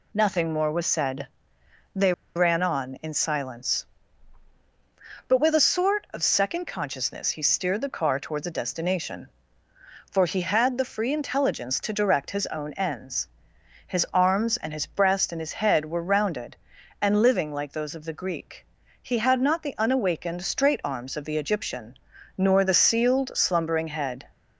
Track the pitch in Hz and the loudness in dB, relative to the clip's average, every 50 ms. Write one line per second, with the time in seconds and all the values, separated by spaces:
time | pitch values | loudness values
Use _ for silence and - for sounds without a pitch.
0 | _ _ - 208 214 196 - 180 165 165 156 156 156 151 151 170 165 - - 165 | _ _ 0 2 2 2 2 0 0 0 0 0 0 0 0 0 -2 0 0 0
1 | 143 135 131 139 - - _ _ _ _ _ _ _ _ - - _ _ _ 190 | 0 -2 -2 -4 -10 -12 _ _ _ _ _ _ _ _ -20 -20 _ _ _ 0
2 | 196 185 180 _ _ _ _ 170 175 170 170 170 180 180 156 139 127 131 135 - | 2 2 2 _ _ _ _ 2 2 2 4 2 2 0 0 -2 -4 -6 -10 -8
3 | - 160 151 - - - 151 147 139 131 120 123 135 - - - - _ _ _ | -8 -6 -4 -4 -2 -2 -2 -2 -2 -6 -8 -8 -6 -4 -4 -4 -6 _ _ _
4 | _ _ _ _ - - - - - - _ _ _ _ _ _ _ _ _ _ | _ _ _ _ -20 -20 -20 -20 -20 -20 _ _ _ _ _ _ _ _ _ _
5 | - - - - _ _ 262 240 269 320 294 311 - - - 359 359 392 403 415 | -20 -18 -18 -20 _ _ 4 6 6 4 4 4 4 4 2 2 2 2 2 0
6 | - _ - 180 - - - - 196 202 - 349 339 - - 190 156 135 - 175 | -4 _ -8 -4 -2 0 2 2 0 0 -2 -4 -4 -4 -4 -6 -6 -4 -4 -6
7 | - - - - - - - 160 147 - - - - 180 190 220 262 269 - - | -6 -6 -6 -4 -6 -6 -4 -2 0 0 0 0 0 -2 0 0 -2 -6 -4 0
8 | 170 151 131 143 - - 156 147 147 175 156 131 123 - - - 170 180 190 175 | 0 2 2 0 -2 -4 -6 -4 -4 -4 -4 -4 -6 -4 -4 -2 -2 0 0 -2
9 | - - 95 90 87 - _ _ _ _ _ _ _ _ _ _ - - - - | -2 -6 -8 -10 -10 -16 _ _ _ _ _ _ _ _ _ _ -20 -20 -20 -20
10 | - _ - 196 180 165 - 190 175 160 196 220 240 262 254 240 262 - - - | -20 _ 2 2 2 4 2 -2 -2 2 2 2 2 2 2 0 -4 -4 -2 -4
11 | 226 254 294 311 277 - - 277 285 226 - - 123 165 - - - - 208 208 | -2 0 0 -2 -2 -2 0 2 2 2 0 -2 -6 -6 -6 -6 -4 -4 -2 0
12 | 208 202 170 143 - - - 196 - - - 156 147 151 - - 196 170 135 110 | 2 4 2 2 2 -2 -6 -4 -4 -4 -6 -6 -6 -6 -4 -2 -2 -2 -2 -6
13 | 104 131 - - - _ _ _ _ _ _ - _ - - - - _ - 175 | -10 -8 -8 -8 -8 _ _ _ _ _ _ -20 _ -20 -20 -20 -12 _ -2 -2
14 | - - - 185 180 185 190 202 226 226 - - - 160 151 151 - - - - | -2 0 2 4 4 4 4 2 0 -2 -2 -4 -6 -6 -6 -6 -8 -6 0 2
15 | 196 190 196 190 - - 165 165 160 156 - - 214 214 185 156 156 156 165 170 | 4 4 4 2 0 -4 -4 -6 -6 -6 -6 0 2 2 2 2 0 0 -4 -4
16 | 170 180 196 202 208 196 151 127 120 - - - _ - - - - - - _ | 0 2 2 2 2 0 -2 -6 -8 -10 -14 -20 _ -20 -20 -20 -20 -20 -6 _
17 | 208 202 208 208 220 247 247 196 156 151 147 143 147 147 - 156 151 147 165 160 | 0 2 4 6 6 4 4 4 0 -2 -2 -4 -4 -2 -2 -4 -4 -4 -6 -6
18 | 156 160 156 - 185 190 175 131 - _ - - _ _ _ _ _ _ _ _ | -6 -8 -6 -4 -4 -4 -4 -4 -8 _ -20 -20 _ _ _ _ _ _ _ _
19 | _ - 254 220 214 254 262 247 254 285 320 320 - 294 - - 220 233 262 269 | _ -2 -2 2 4 2 4 4 4 2 2 0 -2 -8 -4 -2 0 2 2 2
20 | 208 185 165 - - 170 170 180 180 - - - 269 285 294 - - 147 135 123 | 2 0 -2 0 -4 -4 -4 -4 -4 -6 -2 2 2 2 2 0 -2 -4 -4 -4
21 | 123 135 - 151 147 151 151 156 139 - 214 208 - - - 127 110 113 131 _ | -6 -6 -8 -6 -4 -2 -2 -2 0 0 -2 -2 -2 -6 -8 -8 -10 -12 -18 _
22 | _ _ - - - - _ - 190 190 190 196 190 185 175 - - - 233 226 | _ _ -20 -20 -20 -14 _ 0 4 4 6 6 6 4 4 4 4 4 4 4
23 | 240 247 254 269 269 - - - - - 180 170 165 160 165 160 160 156 147 156 | 4 4 4 2 0 -2 -2 -4 -2 2 2 0 2 2 0 0 -2 -2 -4 -2
24 | 143 131 123 131 - - _ _ _ _ _ | -2 -4 -4 -8 -12 -20 _ _ _ _ _